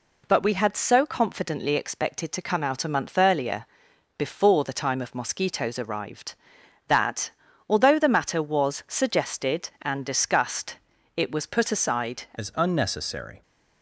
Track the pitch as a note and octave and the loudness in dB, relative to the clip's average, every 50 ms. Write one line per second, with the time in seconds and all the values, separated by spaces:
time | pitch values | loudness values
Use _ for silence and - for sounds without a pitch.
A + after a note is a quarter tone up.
0 | _ _ _ _ _ _ G3 - F3 G#3 G#3 F3+ G#3+ G#3 - - - - B3 B3+ | _ _ _ _ _ _ 2 4 4 2 0 2 0 0 0 -2 2 4 4 4
1 | D4 - - - A#3 E3 - - F3+ - D#3 - - C#3+ D3 C#3+ - - - _ | 4 2 0 0 0 0 0 -6 -6 -4 -4 -4 -2 0 -2 -2 -2 -6 -6 _
2 | D#3 - - - E3+ D3+ - - - - F#3 D#3+ C#3+ C3+ C3 - - D#3+ D3 C#3 | -4 -4 -4 -6 -8 -6 -8 -8 -4 -4 -2 -2 0 -2 -4 -4 -4 -2 -2 -2
3 | - - - F#3 F#3+ F#3+ F#3 D3+ B2+ A2+ F#2+ G#2+ - _ _ _ _ _ _ _ | -4 -2 2 4 4 4 4 2 -2 -4 -6 -6 -8 _ _ _ _ _ _ _
4 | _ _ _ - D3 - - - F#3+ G#3 F#3+ D#3 C3+ - B2+ - - C3+ B2+ C3 | _ _ _ -6 -6 -6 -2 4 6 6 6 6 2 -2 -4 -4 -2 -2 -2 -2
5 | B2 - - B2+ A#2+ - - - F#3+ F#3 - - C3+ A#2 A#2+ - A#2 G#2 G#2+ G#2 | -6 -8 -8 -8 -8 -6 -4 -2 -2 -2 -2 -2 -4 -4 -4 -6 -6 -6 -6 -8
6 | G#2 - G#2+ - - - - _ _ _ - - - _ _ _ _ - C#3+ B2 | -8 -10 -14 -14 -14 -16 -16 _ _ _ -20 -20 -20 _ _ _ _ 2 2 4
7 | G#2 A#2+ A#2+ - - - _ _ _ _ _ _ _ - G#3 G#3 A3 C4+ D4+ D#4 | 4 0 -2 -6 -10 -10 _ _ _ _ _ _ _ 0 2 6 6 6 6 6
8 | D4+ C#4 A3+ E3+ E3 - - E3 D3+ D3 D3+ D3 C#3 C#3+ C#3 - - _ - - | 4 4 4 2 0 0 -2 -2 -2 0 0 2 2 2 -2 -6 -12 _ -2 -2
9 | F3 - - E3+ C#3 - - - - C3 C#3+ E3+ - - _ _ - D3 C#3 C#3 | -2 2 2 0 0 -2 -8 -4 -2 -2 -2 -2 -6 -12 _ _ -6 -4 -4 -4
10 | C3 C#3 C3 - - - - D3 A#2+ - - - - - - _ _ _ _ _ | -4 -4 -2 -2 0 2 2 2 2 2 -4 -8 -8 -10 -16 _ _ _ _ _
11 | _ _ _ - D#3+ - - D3+ - _ - A3+ A3 - A3 - - - A#2+ A#2+ | _ _ _ -4 -2 -2 -2 -6 -6 _ -2 -2 0 0 -2 -2 -2 -2 -2 -2
12 | A#2+ A#2 B2 - - _ - - G#2 - - D#3 E3+ F3+ F3+ D#3 A2 F#2+ - - | -2 -4 -6 -10 -14 _ -10 -10 -10 -6 -2 -2 0 2 2 0 0 0 -2 -6
13 | - - - C2+ A#1 G#1+ - - _ _ _ _ _ _ _ _ | -8 -8 -8 -10 -10 -12 -16 -20 _ _ _ _ _ _ _ _